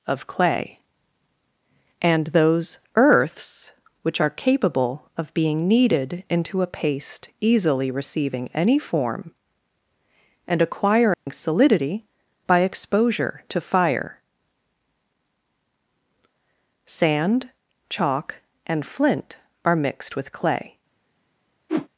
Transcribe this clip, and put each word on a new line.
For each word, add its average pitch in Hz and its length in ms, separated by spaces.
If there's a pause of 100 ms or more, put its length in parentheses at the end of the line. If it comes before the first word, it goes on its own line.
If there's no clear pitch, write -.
Of 135 180
clay, - 540 (1200)
and 160 260
those 160 520 (160)
earths - 760 (280)
which - 200
are 151 80
capable 143 880
of 156 160
being 160 340
kneaded 180 640
into 170 320
a 180 60
paste - 600 (140)
easily 165 500
receiving 131 600
any 214 260
form, 143 520 (1160)
and 165 140
acquiring 202 720
solidity 185 720 (420)
by 180 140
exposure 202 880
to - 100
fire: - 640 (2750)
sand, 175 640 (400)
chalk, 147 460 (300)
and 156 200
flint - 540 (260)
are 170 100
mixed - 400
with 135 160
clay. - 460 (1200)